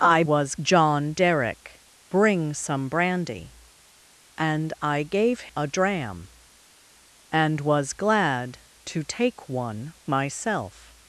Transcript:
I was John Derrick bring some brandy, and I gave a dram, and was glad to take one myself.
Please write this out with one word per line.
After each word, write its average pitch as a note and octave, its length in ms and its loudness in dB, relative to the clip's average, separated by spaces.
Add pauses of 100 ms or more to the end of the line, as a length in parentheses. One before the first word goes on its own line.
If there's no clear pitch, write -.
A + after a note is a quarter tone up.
I E3+ 200 6
was D3 380 2
John D3+ 520 4
Derrick D#3 720 0 (260)
bring F3+ 460 2
some C3+ 340 -4
brandy, E3 640 -2 (880)
and D#3 420 0
I D3 220 0
gave G#3+ 520 -2
a D3 120 -2
dram, C#3 640 -2 (1000)
and D#3 300 2
was D3 320 0
glad D#3 640 -2 (300)
to E3 160 -6
take - 440 -4
one B2 460 -6 (140)
myself. C#3 880 -4 (140)